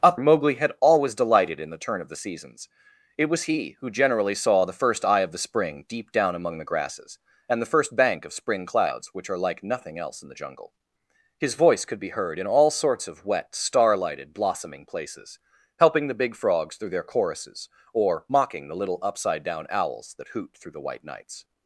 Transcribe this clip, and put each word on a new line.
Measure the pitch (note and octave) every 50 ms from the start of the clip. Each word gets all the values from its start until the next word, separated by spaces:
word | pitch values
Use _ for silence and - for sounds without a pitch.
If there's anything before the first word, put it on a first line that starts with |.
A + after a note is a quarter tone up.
| -
Up | F3 F3 -
Mowgli | C3 D3 D#3+ D3+ C#3+ D3 D3
had | - C#3+ D3 - _
always | - D3+ E3 D3+ C#3+ B2+ G#2+
delighted | - B2 A2+ A2+ G2+ F#2 E2 D#2+ C#2+
in | D#2 D#2
the | E2 E2
turn | - - A2 F#2
of | D#2+ C2
the | D#2
seasons. | - - G#2 F2 D2 - C2 A1+ - - _ _ _ _ _ _ _ _ _ _
It | - D3+ D3+
was | E3+ D#3+ -
he | - D#3+ D#3+ G2+ C#2 - _
who | - B2
generally | G2+ A2+ C#3 C3 B2 A2 G2+ G2+ G#2
saw | G#2+ - A#2+ G2+ F#2+ F#2
the | F2
first | F#2 - C3+ A#2+ A2 - -
Eye | G2 G#2 G2
of | F#2+ E2+
the | D#2+
Spring | - - - - A2+ F#2+ D#2+ D2 C#2+ D2
deep | _ A#2 A#2 A2 _
down | - A2+ G2+ F#2 F2
among | F2 F2 E2+ E2+
the | D#2+ D#2
grasses, | - E2+ D#2 D2 C#2+ - - - - - _ _ _ _ _ _
and | - A#2+ A#2
the | A#2 -
first | - D#3 C#3+ - A#2+
bank | B2 C3 B2 F#2+ D#2 -
of | - -
spring | - _ - A2 F#2+ F2+
clouds | F2 - A#2 F#2+ D2+ B1 A#1+ - - _
which | F#2+ F2+ -
are | F#2+
like | F2+ F#2 F2+ E2+ - -
nothing | G2+ B2 B2 - - D#2+
else | E2+ E2+ C2 - -
in | -
the | C#2+ C2
Jungle. | - D2 C#2 C2 - - - _ _ _ _ _ _ _ _ _ _ _ _ _ _
His | D3+ C3+ -
voice | - E3 E3+ A#2 F#2+ -
could | - A#2 G#2
be | G2 F2+
heard | - A2 F#2+ E2+ D#2 F2
in | F#2
all | G2+ A2 C#3+ D3+ D3+
sorts | - - - D3 B2 - -
of | F2+ D#2+ - -
wet, | G2+ G2+ D#2+ - _ -
star | - - - - C3 A#2 A2 G#2
lighted, | F#2+ F2+ D#2+ D2 C2+ C#2 D2 D#2+
blossoming | G2+ G#2 F#2+ F2+ - - E2 C#2+ C#2+ -
places, | _ - F2 D#2 - - C2+ G#1 - - _ _ _ _ _ _ _ _ _
helping | E3+ D#3+ - D#3 D3
the | C#3 B2
big | A2 B2+ A#2+ A2
frogs | - - G#2 F2+ E2 D#2 D#2 -
through | - A2 F#2+
their | F2+ F2 E2
choruses, | - - A#2+ G2+ E2+ C#2+ - - - - - - _ _ _ _ _ -
or | A2+ G#2 F#2+ E2+ D#2 _
mocking | - C3+ C#3 C3+ - - D#2+ C#2+
the | C#2+ D#2
little | F#2 G2+ F#2 F2+ F2+
upside | F#2+ G2+ - - - G#2 D#2+ D#2+ C#2+
down | F2+ E2 D#2 - -
owls | F2+ G2+ F2+ D2+ A#1+ A1 - - -
that | - C#2 -
hoot | - A2+ F2+ - _
through | _ - F2 -
the | D2+
white | C#2 C#2 B1+ - _
nights. | D2+ C2 G1+ - _ - - _ _ _ _ _